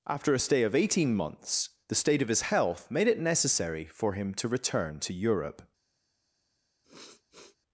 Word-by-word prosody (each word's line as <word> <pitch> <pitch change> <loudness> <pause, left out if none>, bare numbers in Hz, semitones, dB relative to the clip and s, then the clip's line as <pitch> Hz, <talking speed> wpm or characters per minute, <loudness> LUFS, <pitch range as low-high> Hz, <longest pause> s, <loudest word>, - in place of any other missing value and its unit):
After 145 0 0
a 130 - +1
stay 125 - +3
of 110 - 0
eighteen 175 - +3
months, 100 - -3
the - - -5
state 150 -2 +3
of - - -7
his 115 -1 +3
health 85 0 -1
made 210 - +1
it 230 - +3
necessary 140 - +1
for 100 +6 -4
him 100 0 -6
to 120 - -2
return 100 - -2
to - - -3
Europe. 110 +5 -3
115 Hz, 155 wpm, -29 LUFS, 95-145 Hz, -, stay